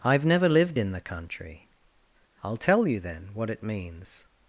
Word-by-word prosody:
"I've 135 +4 +4
never 175 +2 +5
lived 160 -3 +4
in 100 -5 -1
the 90 - -7
country." 85 -2 -12 0.7
"I'll 100 +5 -5
tell 195 - +4
you, 115 -7 -1
then, 90 +1 -11
what 115 +1 -4
it 110 - -7
means." 95 -4 -6
110 Hz, 175 wpm, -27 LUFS, -, 0.7 s, never